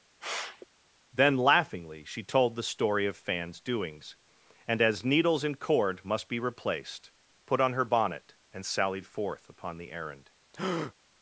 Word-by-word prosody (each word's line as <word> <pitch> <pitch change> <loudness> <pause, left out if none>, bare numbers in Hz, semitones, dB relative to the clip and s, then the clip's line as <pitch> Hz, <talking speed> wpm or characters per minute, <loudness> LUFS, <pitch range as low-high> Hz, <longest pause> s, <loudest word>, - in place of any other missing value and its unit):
Then 135 0 +6
laughingly 90 - +3
she 115 - -8
told 120 +3 +3
the 115 0 -6
story 105 -1 +1
of 100 - -3
Fan's 85 -1 -4
doings, 100 -12 -5 0.5
and 115 0 +1
as 110 -1 +4
needles 155 +3 +4
and 145 -2 -2
cord 95 - +1
must 110 +2 -2
be 120 - -2
replaced, 125 0 -5 0.4
put 130 - +1
on 130 -1 +4
her 130 0 +1
bonnet 110 -6 0 0.2
and 95 +1 -11
sallied 95 -1 -1
forth - - -6
upon 85 -2 -11
the 85 - -13
errand. 80 -4 -10
110 Hz, 145 wpm, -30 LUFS, 90-130 Hz, 0.5 s, Then